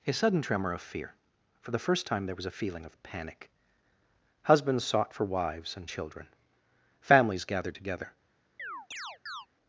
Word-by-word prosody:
A 140 - +2
SUDDEN 205 -4 +3
TREMOR 95 -8 -1
OF 85 - -7
FEAR - - -9 0.5
For - - -14
the 115 - 0
first 180 +9 +1
time, 100 -1 -1
there 95 - -4
was 90 +1 -7
a 90 - -8
feeling 85 -7 -5
of 80 - -20
panic. - - -11 0.9
Husbands 140 -5 +6
sought 110 -4 +1
for 105 - -1
wives 85 -3 -3
and 90 -5 -12
children. 75 0 -9 0.7
Families 110 -10 +7
gathered - - -3
together. - - -7
100 Hz, 150 wpm, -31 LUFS, 90-135 Hz, 0.9 s, Families